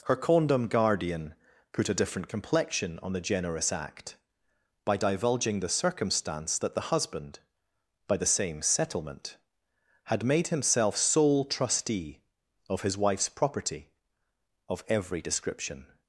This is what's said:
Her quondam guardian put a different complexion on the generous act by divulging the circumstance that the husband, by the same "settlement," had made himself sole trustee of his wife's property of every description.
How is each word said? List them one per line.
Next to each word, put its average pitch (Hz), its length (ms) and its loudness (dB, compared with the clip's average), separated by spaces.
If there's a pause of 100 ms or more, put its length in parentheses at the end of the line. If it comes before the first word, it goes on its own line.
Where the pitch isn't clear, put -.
Her 131 100 4
quondam 143 520 4
guardian 87 680 2 (380)
put - 140 0
a 98 60 0
different 95 340 -2
complexion 101 720 -2
on 95 140 -6
the 92 80 -2
generous 87 500 -2
act - 460 -10 (680)
by 104 140 2
divulging 107 640 0
the 90 100 -2
circumstance 90 880 -2
that - 160 -2
the - 180 -4
husband, 78 480 -4 (680)
by 101 80 4
the 87 100 -2
same 80 360 -2
"settlement," - 760 -4 (680)
had 110 200 -2
made 151 240 2
himself 123 480 2
sole 143 480 4
trustee 101 760 -2 (460)
of 95 140 -2
his 98 140 0
wife's 101 320 0
property 95 640 -4 (760)
of 92 200 -4
every 95 320 0
description. - 720 -8 (180)